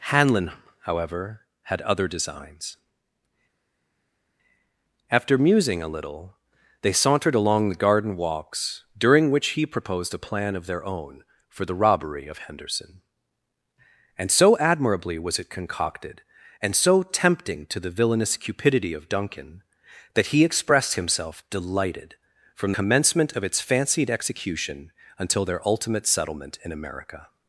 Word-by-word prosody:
Hanlon, 130 - +3 0.3
however, 85 +5 -6 0.2
had - - -5
other - - 0
designs. 75 +2 -8 2.3
After 120 +3 +3
musing 160 - +3
a 80 - -7
little, 80 +4 -12 0.5
they 100 - +1
sauntered 135 +6 +4
along 105 -1 +2
the 90 - -8
garden 105 0 +3
walks, 80 -3 -5
during 150 0 +6
which 145 +1 +2
he 155 0 -1
proposed 90 -10 -6
a - - -8
plan 100 -1 -5
of 90 -1 -10
their 90 -2 -6
own 80 -8 -10 0.2
for - - -7
the 90 - -6
robbery 75 -8 +1
of 75 - -13
Henderson; 95 +1 -8 1.2
and 95 0 -2
so 200 +6 +8
admirably 115 - +1
was 85 +2 -2
it - - -11
concocted, 90 -2 -8 0.4
and 100 -2 -2
so 185 +1 +6
tempting 175 - 0
to - - -5
the 90 0 -8
villainous 115 +1 +1
cupidity 125 - 0
of 75 +2 -12
Duncan, 100 -3 -7 0.5
that - - +2
he 150 +2 +5
expressed 145 -5 +3
himself 80 -2 -2
delighted 95 -1 -5 0.4
from 100 -1 -3
commencement 140 - +3
of - - -3
its - - 0
fancied 135 +1 +1
execution 70 -10 -5 0.3
until 100 - 0
their 90 +1 -6
ultimate 110 0 -2
settlement 70 -2 0
in 85 - -10
America. 75 -1 -13
100 Hz, 135 wpm, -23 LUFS, 85-130 Hz, 2.3 s, so